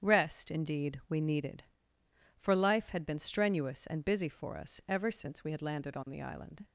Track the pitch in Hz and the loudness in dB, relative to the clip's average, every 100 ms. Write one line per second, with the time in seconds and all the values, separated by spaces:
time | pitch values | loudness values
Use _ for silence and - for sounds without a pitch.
0 | 196 208 156 - - 156 156 147 143 139 | 8 6 6 -2 -4 -2 0 0 0 -4
1 | - 156 156 151 151 - - _ _ _ | -2 0 2 2 0 -10 -18 _ _ _
2 | _ _ - _ - 190 196 220 - 175 | _ _ -20 _ 2 6 6 4 0 -4
3 | 156 151 - - 208 180 135 131 - 156 | -4 -4 -2 2 4 4 0 -6 -6 -2
4 | 170 202 165 - - - - - - 190 | 0 0 0 -4 -8 -8 -10 -12 -4 -2
5 | 220 - 143 - 156 156 151 151 143 139 | 0 -4 -8 -8 -6 -4 -4 -4 -4 -8
6 | 135 143 135 - - 156 208 | -8 -8 -8 -10 -12 -14 -16